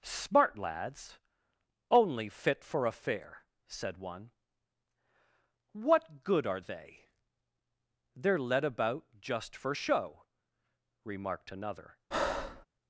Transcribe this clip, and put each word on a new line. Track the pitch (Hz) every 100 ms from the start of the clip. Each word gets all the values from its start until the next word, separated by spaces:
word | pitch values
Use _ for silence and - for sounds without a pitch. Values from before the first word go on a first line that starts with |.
"Smart | - - - 254 285 107
lads! | 90 82 107 - - - _ _ _ _ _ _ _
Only | 240 208 120 107
fit | - 160 139
for | - 156 120
a |
fair!" | - - 104 76 - _ _ _
said | - 104 92
one. | 92 90 113 _ _ _ _ _ _ _ _ _ _ _ _ _ _
"What | 208 247 320 - 143
good | 180 175 110
are | 95
they? | 90 87 78 - _ _ _ _ _ _ _ _ _ _ _
They're | - 175 180
led | 123 127
about | 147 117 113 143 _ 107
just | - 117 -
for | - 131
show!" | 139 - 233 87 - _ _ _ _ _ _ _ _
remarked | 110 98 98 87 -
another. | 95 104 92 82 - _ - - - - - - _